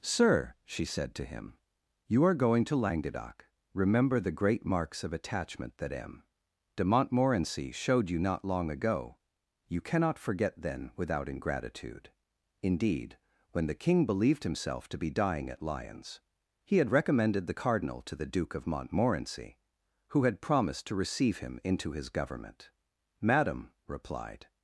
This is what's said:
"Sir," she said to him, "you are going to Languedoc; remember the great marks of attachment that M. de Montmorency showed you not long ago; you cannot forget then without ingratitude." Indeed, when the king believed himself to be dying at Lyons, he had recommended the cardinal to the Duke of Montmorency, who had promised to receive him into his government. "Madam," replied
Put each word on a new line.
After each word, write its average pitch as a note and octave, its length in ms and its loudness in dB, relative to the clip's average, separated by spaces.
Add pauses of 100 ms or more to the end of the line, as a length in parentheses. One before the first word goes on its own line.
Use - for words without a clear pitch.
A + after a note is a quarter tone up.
"Sir," B2 540 4 (100)
she - 200 -4
said C2+ 300 -4
to C#2 100 -6
him, A1 320 -12 (500)
"you A#2+ 160 4
are F#3+ 100 6
going A#2 320 4
to D3+ 100 -2
Languedoc; D2+ 720 -2 (300)
remember A#2 440 4
the F#2 120 0
great G2+ 340 0
marks F2 380 -2
of E2 100 -4
attachment E2 640 -6
that C#2+ 160 -6
M. C2 300 -10 (520)
de G2 80 0
Montmorency A2 880 2
showed A#2+ 380 2
you E2+ 80 0
not F#2 260 0
long F2+ 280 0
ago; C#2+ 480 -4 (480)
you F2 120 -2
cannot E3 380 0
forget G2 420 -2
then C2+ 360 -6
without D2+ 340 -2
ingratitude." C2 800 -6 (540)
Indeed, F2+ 560 0 (320)
when E2 160 0
the D2 120 -4
king E3+ 280 4
believed A2 360 2
himself C#2+ 460 -4
to - 80 -6
be D#2 140 -2
dying D#2 400 0
at B1 100 -12
Lyons, B1+ 580 -8 (460)
he G3+ 120 2
had C3 140 4
recommended A2 540 2
the E2+ 80 -4
cardinal D2+ 520 -2
to - 120 -8
the D2 100 -4
Duke E2 280 -2
of D#2 140 -6
Montmorency, D2+ 880 -2 (520)
who C#3 140 2
had A#2 180 0
promised A#2 460 0
to G#2+ 80 -4
receive G2 440 0
him B1 240 -8
into F2 280 0
his C#2+ 160 -6
government. B1+ 640 -6 (500)
"Madam," G#2+ 520 2 (140)
replied A#1 640 -8 (160)